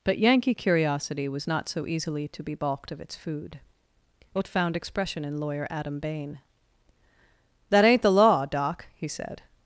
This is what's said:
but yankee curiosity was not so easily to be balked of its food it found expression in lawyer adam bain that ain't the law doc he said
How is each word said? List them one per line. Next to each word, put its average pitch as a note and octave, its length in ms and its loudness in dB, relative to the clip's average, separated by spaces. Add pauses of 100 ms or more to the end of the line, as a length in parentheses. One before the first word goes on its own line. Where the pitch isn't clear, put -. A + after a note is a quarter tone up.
but F#3+ 140 0
yankee B3 360 4
curiosity D3 720 0
was C#3 200 -6
not D#3+ 220 -2
so - 160 -6
easily D3+ 440 -4
to - 140 -14
be D3+ 120 -6
balked C#3+ 360 -4
of D3 80 -12
its - 160 -14
food D3+ 440 -10 (760)
it F#3+ 120 -2
found F3 280 -2
expression F3 480 -6
in D3 160 -6
lawyer D3 300 -4
adam D3+ 300 -6
bain D3 400 -8 (1300)
that G3+ 160 8
ain't A#3+ 160 8
the G#3 100 4
law F#3+ 340 6
doc C#3+ 500 -4
he D#3 120 -8
said - 360 -10 (220)